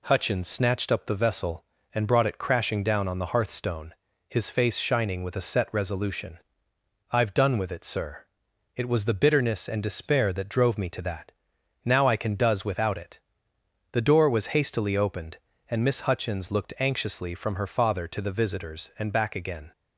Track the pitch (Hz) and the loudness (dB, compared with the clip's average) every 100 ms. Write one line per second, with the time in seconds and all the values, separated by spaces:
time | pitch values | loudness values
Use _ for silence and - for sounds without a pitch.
0 | - 135 - 95 90 - 123 123 - 113 | 2 0 2 0 0 2 2 0 0 -2
1 | - 101 113 - 90 85 _ _ _ 110 | 0 0 0 0 -4 -6 _ _ _ -4
2 | 107 120 110 - - 123 110 104 101 104 | 2 2 2 -2 0 0 0 0 0 0
3 | 95 92 90 120 110 - 101 80 78 _ | 0 -4 0 0 0 -2 -4 -6 -10 _
4 | _ _ _ 120 - - 123 - - 120 | _ _ _ -2 0 0 0 0 0 0
5 | 110 92 90 95 - 123 113 107 95 95 | 0 -2 -4 -2 0 0 0 -2 -2 -2
6 | 101 - 90 82 _ _ _ _ _ _ | -2 -4 -10 -16 _ _ _ _ _ _
7 | _ 120 113 - 139 117 92 85 - - | _ 0 2 2 2 2 -2 -2 -2 -2
8 | 78 - _ _ _ _ _ - 123 120 | -4 -10 _ _ _ _ _ -8 0 2
9 | 107 101 147 147 120 107 - 110 104 - | 2 4 4 4 2 0 -2 -2 0 -2
10 | - 143 104 92 98 131 123 110 90 - | 2 2 2 0 -2 2 2 2 -4 -4
11 | 87 80 - _ _ _ _ _ 120 131 | -6 -8 -14 _ _ _ _ _ 2 4
12 | 135 113 110 101 120 101 104 92 110 92 | 4 2 0 2 2 2 -2 -2 -2 -2
13 | 87 - _ _ _ _ _ _ _ 123 | -8 -20 _ _ _ _ _ _ _ 0
14 | 113 156 151 113 - - 143 - 101 101 | 4 6 6 2 2 0 0 0 0 2
15 | 101 92 82 - _ _ _ 113 127 135 | 0 -2 -10 -14 _ _ _ 0 2 2
16 | - 127 - 98 92 101 - - 135 131 | 0 0 -2 -2 0 -2 -2 -4 -2 0
17 | 104 - 87 85 110 95 98 - 117 92 | -2 -2 -4 -4 -4 -4 -4 0 0 0
18 | 85 - 98 95 110 92 80 78 - - | -4 -4 -4 0 0 -2 -6 -8 -10 -6
19 | 107 110 107 95 87 82 78 _ _ | -2 -2 -2 -6 -8 -10 -12 _ _